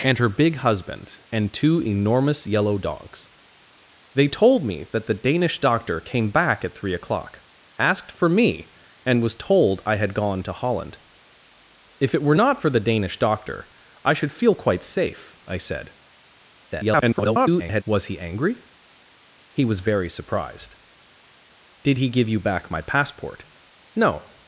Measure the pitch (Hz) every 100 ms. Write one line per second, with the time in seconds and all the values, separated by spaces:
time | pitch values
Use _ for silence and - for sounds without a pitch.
0 | 131 123 120 98 160 147 123 101 - -
1 | - - - 113 104 - 151 165 110 101
2 | 101 123 139 147 104 104 104 101 87 73
3 | - - - - - - - - - -
4 | - 135 143 - 226 262 127 78 - 113
5 | - 101 127 170 175 - 135 117 - 82
6 | - 123 107 147 170 107 90 - 101 87
7 | - 101 - - - - - - 135 190
8 | - - 175 185 220 78 - - - -
9 | 127 123 117 - - 196 113 95 - 107
10 | 104 104 104 95 92 92 123 104 76 -
11 | - - - - - - - - - -
12 | 135 147 147 160 254 269 160 123 104 113
13 | 95 - 113 107 - - - - - -
14 | - 151 147 - 233 185 - 92 - -
15 | 175 - - - - 92 - 69 - -
16 | - - - - - - - - - -
17 | 117 - 202 226 254 175 85 107 107 104
18 | - 85 87 98 165 247 - - - -
19 | - - - - - - 120 101 101 104
20 | 87 - - 101 69 50 - - - -
21 | - - - - - - - - 143 127
22 | 131 120 110 107 104 90 - 80 - 139
23 | 139 - - - - - - - - -
24 | 202 78 - -